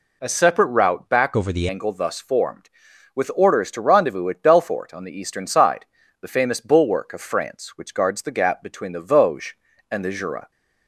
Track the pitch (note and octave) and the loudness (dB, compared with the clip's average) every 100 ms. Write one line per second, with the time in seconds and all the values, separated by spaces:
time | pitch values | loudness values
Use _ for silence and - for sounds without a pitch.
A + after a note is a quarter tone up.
0 | _ _ B2+ - F3 F3 D3+ A#2 F#2+ F2+ | _ _ -8 2 2 4 2 4 2 0
1 | _ B2 C3 A#2 G2 F2 F2 F#2+ G#2+ F#2 | _ 0 2 0 -2 -2 -4 -4 -8 -4
2 | E2+ - - C3 D#2+ G#1+ _ _ _ _ | -6 -6 -2 0 0 -6 _ _ _ _
3 | _ - C3 - F#3+ C3+ F#2 - A2+ G3 | _ -6 -4 2 4 2 -2 -4 2 4
4 | D#3 F#2+ F2+ F2+ D3+ C3 - C2 - E2+ | 2 -4 -6 0 4 4 4 -8 -8 -14
5 | F#2 E2+ F#2 - F#2+ E3 A2 A#1+ _ _ | -14 -12 -12 -12 -2 2 2 0 _ _
6 | _ _ F#2+ B2+ B2+ A#2 G#2+ D#3 C#3 F2+ | _ _ -6 -4 -2 -4 2 2 4 -2
7 | - F2+ - G#2 D2+ - - - - - | -6 -18 -6 -6 -6 -12 -20 -16 -10 -2
8 | F#2+ G2+ - A2+ F2+ - G2 - G2 E2+ | -2 -2 -8 -2 -2 -2 -10 -12 -10 -10
9 | F2 D3 G2 C#2 - - _ _ _ G#2+ | 2 4 4 0 -14 -18 _ _ _ -6
10 | F#2 G2 F#2 B1 - _ _ _ | -6 -6 -8 -8 -12 _ _ _